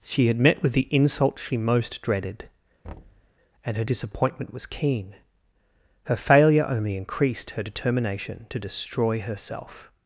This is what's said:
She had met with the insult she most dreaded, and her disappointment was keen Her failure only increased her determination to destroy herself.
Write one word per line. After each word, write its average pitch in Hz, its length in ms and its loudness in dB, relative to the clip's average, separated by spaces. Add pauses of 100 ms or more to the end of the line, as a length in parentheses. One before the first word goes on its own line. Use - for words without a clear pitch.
She - 240 2
had 113 120 2
met 135 240 4
with 131 100 2
the 131 160 0
insult 143 500 2
she - 180 -4
most 117 440 0
dreaded, 98 480 -4 (1160)
and 110 100 -4
her 113 80 -2
disappointment - 680 -2
was 123 140 -6
keen 110 500 -4 (880)
Her 117 140 -2
failure 151 500 6
only 107 300 -4
increased - 540 -4
her 107 120 -6
determination 107 840 -4
to 117 100 -6
destroy 113 600 -2
herself. - 720 -8 (140)